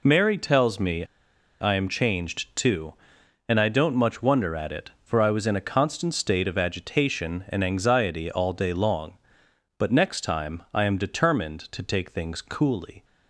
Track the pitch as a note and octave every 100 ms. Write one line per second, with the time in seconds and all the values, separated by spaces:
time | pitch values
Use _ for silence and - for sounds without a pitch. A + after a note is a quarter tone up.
0 | C#3+ D#3+ G#3 G3+ - C#3 A#2+ G#2 F#2 E2+
1 | E2+ _ _ _ _ _ G#2 F#2+ F#2+ -
2 | A#2+ F#2+ E2 - - - C3 F2 D#2 -
3 | _ _ _ _ - A2 G#2+ A#2+ D#3+ B2+
4 | A#2 - B2 C#3 F2+ D#2+ D2+ D#2 - _
5 | _ A#2 G#2+ G#2+ G#2+ G2+ - C3 D3+ -
6 | F3 - - F#2 F#2+ F2+ F2+ F2+ - -
7 | C#3 - E2 F2 - G2 F#2 F#2+ A2 B2+
8 | G2+ E2 E2 - F#2 F2 F#2 F2 G#2+ E2+
9 | D#2+ - _ _ _ _ _ _ - B2+
10 | F#3+ - - D#2+ D2+ F2 - G#2+ G2+ G2
11 | G2 - E3 C#3+ D#2 D#2+ - - F#2+ G2+
12 | F2+ - E2 E2 - - D3 A2 - -
13 | _ _